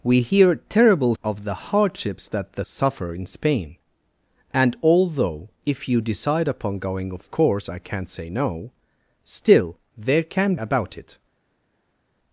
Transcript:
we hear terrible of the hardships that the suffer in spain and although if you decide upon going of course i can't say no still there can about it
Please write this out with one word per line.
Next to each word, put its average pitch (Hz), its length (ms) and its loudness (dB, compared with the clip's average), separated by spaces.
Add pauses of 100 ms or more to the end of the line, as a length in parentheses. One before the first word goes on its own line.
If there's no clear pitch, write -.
we 123 180 4
hear 185 340 4
terrible 170 680 2
of 104 220 -6
the 98 100 -4
hardships 190 720 -2
that - 260 -6
the 101 120 -6
suffer 95 500 -2
in 92 120 -8
spain 95 520 -4 (760)
and 131 300 2
although 151 640 0 (180)
if - 220 -4
you 120 140 2
decide 147 480 -2
upon 101 280 -4
going 92 360 -6
of - 180 -14
course 110 380 0
i 90 80 -10
can't 90 320 -8
say 82 200 -8
no 104 420 -4 (520)
still - 540 4 (200)
there 135 260 0
can 190 320 0
about 113 420 -4
it - 220 -20 (1120)